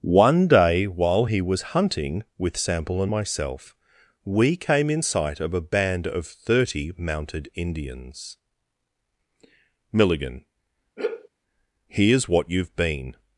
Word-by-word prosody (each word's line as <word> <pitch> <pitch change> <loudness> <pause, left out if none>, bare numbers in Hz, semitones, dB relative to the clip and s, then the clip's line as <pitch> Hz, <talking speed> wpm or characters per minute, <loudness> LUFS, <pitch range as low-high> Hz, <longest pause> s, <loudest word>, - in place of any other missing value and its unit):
One 100 - +6
day 90 - +6
while 90 +4 +1
he 110 -5 0
was 95 - -3
hunting 105 - -1
with 90 -1 -3
Sample 90 +2 -2
and 100 - -2
myself 105 -10 -4 0.5
we 110 - +2
came 150 -3 +1
in 160 +1 -1
sight 75 - -1
of 80 +3 -5
a 90 - -1
band 90 +1 -1
of - - -5
thirty 115 - -1
mounted 80 -3 -7
Indians. 70 -7 -9 1.6
"Milligan, 75 - +1 1.5
here's 120 +5 +4
what 85 -1 +1
you've 90 -1 -3
been 75 -7 -3
90 Hz, 115 wpm, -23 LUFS, 80-105 Hz, 1.6 s, One